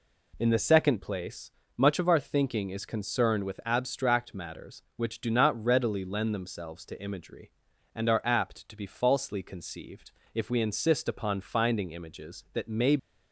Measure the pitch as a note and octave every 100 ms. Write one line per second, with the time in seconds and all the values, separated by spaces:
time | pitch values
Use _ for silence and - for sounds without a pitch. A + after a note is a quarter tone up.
0 | _ _ _ - A#2 A2+ - D#3+ - A2
1 | - F#2+ F2+ - - _ _ - C#3 D3+
2 | F3 D#3+ - C#3+ C#3 A2 G2 G2 - A2
3 | G2 - A#2 G#2+ F#2+ - A#2 B2 B2+ -
4 | B2+ A#2+ - F#2+ E2+ - - - _ -
5 | A#2 - A#2+ A#2 D3 A#2 A2 B2+ A#2+ G2+
6 | F#2 G#2 A2 G#2 F2+ - E2 E2 - -
7 | G2+ F#2+ - C2 - _ _ _ _ -
8 | A2+ A2+ A#2+ A#2+ F#2 - - G#2 G2 -
9 | B2 C3+ - G2+ - F#2 - F2 D#2 G2
10 | - _ _ A#2 G#2+ A#2+ A2 - D#3+ D#3
11 | - - G#2+ G2 - A2+ A#2 A2+ F2+ E2+
12 | E2 - D#2 - _ A#2+ A2 A2 B2+ D3
13 | _ _ _